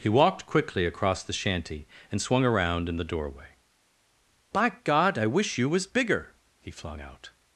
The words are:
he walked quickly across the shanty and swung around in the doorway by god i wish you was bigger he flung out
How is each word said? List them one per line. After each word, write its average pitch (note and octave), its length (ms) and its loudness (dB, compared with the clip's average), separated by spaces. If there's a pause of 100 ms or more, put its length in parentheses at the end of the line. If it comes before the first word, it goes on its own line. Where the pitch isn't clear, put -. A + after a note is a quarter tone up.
he A2 80 2
walked D#3 380 4
quickly G2+ 400 0
across F#2 340 0
the - 100 -10
shanty E2+ 560 -4 (240)
and G#2+ 80 -4
swung B2+ 240 2
around F2 460 2
in E2+ 80 -4
the E2+ 60 -4
doorway D2+ 460 -6 (1000)
by A3 200 0 (120)
god D#3 360 2
i A2 80 2
wish D#3+ 320 0
you B2 100 2
was F#3 160 0
bigger G3 480 -2 (260)
he - 120 -14
flung D2+ 280 -12
out C#2 300 -16 (260)